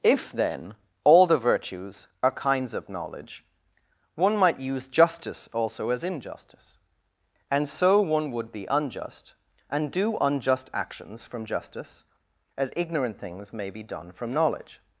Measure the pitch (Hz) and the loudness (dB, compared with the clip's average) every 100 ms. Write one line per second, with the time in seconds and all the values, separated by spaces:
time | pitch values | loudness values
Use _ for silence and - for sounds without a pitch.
0 | 214 277 - 113 101 73 82 110 _ _ | 4 4 0 0 0 0 -10 -16 _ _
1 | 143 170 180 151 117 104 - 92 98 95 | 8 8 8 4 4 2 0 -8 -10 -14
2 | - _ 131 127 139 131 127 107 - 92 | -20 _ 0 2 0 0 -2 -6 -6 -8
3 | 82 76 117 - _ _ _ _ _ _ | -8 -10 -12 -18 _ _ _ _ _ _
4 | _ - 190 214 185 139 131 135 - - | _ 0 0 4 2 2 -4 -6 -2 4
5 | 165 - - 87 - 117 110 - 113 123 | 4 4 -10 -10 -8 -4 -4 -4 -4 -2
6 | 170 165 101 - - - - - _ _ | -4 -6 -8 -14 -16 -20 -20 -20 _ _
7 | _ _ _ _ _ 143 147 - 185 202 | _ _ _ _ _ 0 0 2 4 6
8 | 180 156 151 120 113 107 98 143 143 95 | 4 0 0 -4 -6 -8 -2 0 0 -6
9 | 82 - - _ _ _ _ 147 147 180 | -10 -12 -20 _ _ _ _ -2 -2 0
10 | 214 214 139 143 127 131 - 107 95 - | 0 0 0 0 0 0 -2 -6 -6 -10
11 | - 110 - 120 110 98 - 117 151 - | -14 -14 -10 -10 -4 -6 -6 -14 -14 -18
12 | _ _ _ _ _ - 131 - 165 165 | _ _ _ _ _ -4 -4 -2 -4 -2
13 | 123 104 98 90 101 113 98 101 110 87 | -2 -4 -10 -10 -10 -8 -8 -10 -10 -10
14 | 87 - 117 139 160 95 - - _ _ | -10 -10 -4 0 0 0 -10 -20 _ _